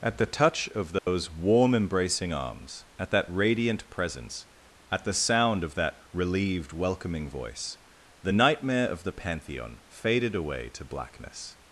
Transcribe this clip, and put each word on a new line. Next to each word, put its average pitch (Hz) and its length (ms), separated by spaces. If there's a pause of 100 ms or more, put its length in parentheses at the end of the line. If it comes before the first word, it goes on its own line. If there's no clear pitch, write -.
At 113 140
the 113 80
touch - 440
of 87 240
those 90 360
warm 110 460
embracing 92 580
arms, 60 520 (120)
at 95 140
that 101 180
radiant 110 640
presence, 78 560 (420)
at 95 140
the 101 100
sound 113 500
of 78 120
that 80 260 (100)
relieved, 90 640
welcoming 85 560
voice, 64 480 (460)
the 95 100
nightmare 127 580
of 85 140
the 92 100
Pantheon 65 760
faded 117 480
away 69 380
to - 100
blackness... - 760 (140)